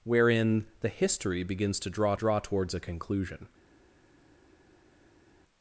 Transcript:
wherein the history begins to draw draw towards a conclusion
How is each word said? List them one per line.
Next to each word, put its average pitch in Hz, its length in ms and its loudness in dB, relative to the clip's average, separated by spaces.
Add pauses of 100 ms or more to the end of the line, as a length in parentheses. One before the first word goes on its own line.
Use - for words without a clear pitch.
wherein 113 640 4 (120)
the 113 100 -2
history 95 540 -2
begins 98 380 -2
to - 80 -6
draw 101 260 0
draw 107 240 0
towards 95 360 -2
a 87 60 -4
conclusion 87 680 -6 (2250)